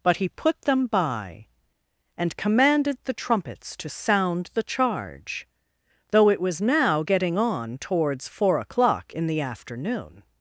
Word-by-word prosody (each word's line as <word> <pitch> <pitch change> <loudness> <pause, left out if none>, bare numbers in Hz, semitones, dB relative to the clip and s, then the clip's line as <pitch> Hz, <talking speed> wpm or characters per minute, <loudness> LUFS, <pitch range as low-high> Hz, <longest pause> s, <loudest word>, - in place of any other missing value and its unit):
But 175 -1 +4
he 190 -2 -1
put 320 - -1
them 265 -3 +2
by, 125 - -2 0.7
and 170 -1 -2
commanded 280 +6 +4
the 260 - -3
trumpets 195 - -3
to 155 - -8
sound 180 0 0
the 225 - 0
charge, 220 - -3 0.6
though 215 0 +8
it 205 - +2
was 185 -1 -2
now 215 - +3
getting 185 +1 +1
on 130 - -1
towards 145 -5 -2
four 195 -3 +1
o'clock 245 0 +1
in 165 +1 -3
the 155 -1 -1
afternoon. 130 - -7
185 Hz, 145 wpm, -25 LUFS, 155-235 Hz, 0.7 s, though